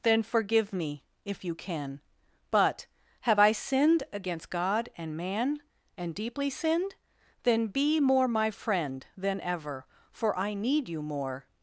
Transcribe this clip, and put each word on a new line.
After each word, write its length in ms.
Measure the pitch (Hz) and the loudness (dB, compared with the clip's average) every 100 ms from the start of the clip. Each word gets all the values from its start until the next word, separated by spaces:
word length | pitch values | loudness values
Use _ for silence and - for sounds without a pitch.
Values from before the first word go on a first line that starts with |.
Then 200 | 233 226 | 4 2
forgive 500 | 214 233 208 226 202 | 2 0 4 2 2
me, 300 | 185 156 147 _ _ | -2 -4 -6 _ _
if 180 | 202 196 | -8 -6
you 100 | 180 | -4
can. 480 | 165 - 160 139 139 _ _ _ _ _ | -6 -4 -4 -4 -8 _ _ _ _ _
But, 380 | 214 175 - - _ _ _ | 4 4 0 -16 _ _ _
have 180 | - 202 | 0 6
I 140 | 208 | 6
sinned 540 | 220 - 269 302 330 - | 4 -2 2 4 4 0
against 360 | 202 180 165 - | -6 -6 -6 -6
God 400 | 170 180 214 233 - | -4 0 -2 -4 -8
and 200 | 160 156 | -6 -4
man, 440 | 180 202 262 294 _ _ _ - | -4 -2 -2 -4 _ _ _ -8
and 180 | 175 | -6
deeply 340 | 160 226 254 277 | -4 -6 -4 -4
sinned? 460 | - 320 330 392 - _ _ _ _ | -2 0 0 -2 -8 _ _ _ _
Then 240 | 247 226 220 | 0 2 0
be 320 | 269 285 311 | 0 2 2
more 280 | 269 262 254 | 4 4 2
my 240 | 220 220 | 0 -2
friend 540 | - - 190 147 131 - - | -4 -2 0 0 -6 -12 -6
than 240 | 196 196 | -4 -2
ever, 440 | 175 175 147 135 - _ _ | -2 -4 -4 -8 -12 _ _
for 260 | - 220 - | -2 -2 0
I 160 | 202 | -2
need 340 | 202 226 294 208 | -2 0 0 -2
you 160 | 160 | -6
more." 460 | 151 147 135 131 _ _ | -4 -4 -4 -6 _ _